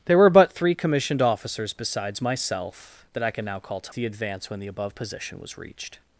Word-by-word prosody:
There 175 -1 +5
were 200 +1 +10
but 190 -1 +9
three 175 0 +1
commissioned 145 -5 0
officers 110 -4 0
besides 100 -1 -5
myself, 125 +1 -5
that - - -5
I 115 - 0
can 115 - -8
now 100 -1 -7
call 95 0 -9
to - - -15
the 120 - -5
advance 105 -4 -7
when 105 - -8
the 100 - -10
above 100 0 -8
position - - -9
was - - -13
reached. - - -13
115 Hz, 215 wpm, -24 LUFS, 100-145 Hz, -, were